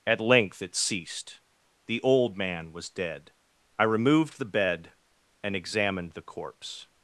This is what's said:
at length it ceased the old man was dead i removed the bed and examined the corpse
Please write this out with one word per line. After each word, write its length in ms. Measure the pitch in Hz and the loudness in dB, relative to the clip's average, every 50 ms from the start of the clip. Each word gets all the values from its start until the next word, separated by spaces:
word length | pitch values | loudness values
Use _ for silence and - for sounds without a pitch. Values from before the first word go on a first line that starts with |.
| _ | _
at 140 | 110 113 101 | 0 0 2
length 420 | 110 113 127 123 107 90 - - | 4 6 6 6 6 4 -4 -10
it 140 | 98 90 - | -12 -6 -4
ceased 640 | - - - 113 90 80 - - - - - - - _ _ _ _ _ _ _ _ _ | -2 -2 -2 -2 -4 -6 -8 -12 -12 -12 -14 -18 -20 _ _ _ _ _ _ _ _ _
the 140 | - 113 120 | -6 -4 0
old 380 | - 131 131 131 123 117 95 98 | 4 4 4 4 4 0 -2 -4
man 340 | 98 92 87 85 82 82 | -4 -4 -4 -8 -10 -12
was 180 | 80 85 82 - | -12 -14 -14 -12
dead 420 | _ 98 90 82 78 73 - - _ _ _ _ _ _ _ _ _ - | _ -6 -6 -6 -6 -10 -14 -20 _ _ _ _ _ _ _ _ _ 2
i 60 | 110 | 2
removed 540 | 110 110 107 117 139 151 160 160 143 - - | 4 4 4 4 4 4 4 2 0 -4 -10
the 80 | 135 | -10
bed 460 | 101 90 107 98 90 87 85 85 - _ _ _ _ _ _ _ _ _ _ | -2 0 2 2 2 0 -2 -6 -18 _ _ _ _ _ _ _ _ _ _
and 140 | - 101 98 | -6 -4 -4
examined 560 | 95 87 - - 110 104 98 95 92 87 82 | -4 -6 -4 -2 0 0 0 0 -2 -6 -8
the 100 | - - | -12 -14
corpse 680 | - - - 87 78 69 - _ - - - - - _ _ _ | -16 -12 -12 -10 -10 -12 -12 _ -16 -16 -14 -16 -18 _ _ _